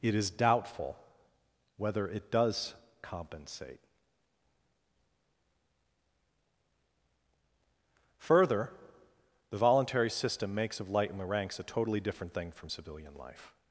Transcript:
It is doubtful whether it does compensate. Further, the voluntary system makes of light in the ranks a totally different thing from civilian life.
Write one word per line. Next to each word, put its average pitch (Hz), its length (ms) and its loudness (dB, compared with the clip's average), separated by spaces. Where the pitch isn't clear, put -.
It 113 140 2
is 104 140 0
doubtful 107 680 2
whether 104 300 0
it 101 240 -6
does 117 440 2
compensate. 76 800 -12
Further, 156 540 4
the 107 60 -8
voluntary 120 540 4
system 101 440 -4
makes 110 260 -4
of 95 80 -8
light 104 220 2
in 98 80 -8
the 95 60 -6
ranks 98 340 -2
a 107 40 -10
totally 110 380 0
different 95 340 -6
thing 87 160 -4
from - 200 -16
civilian 76 460 -12
life. - 380 -16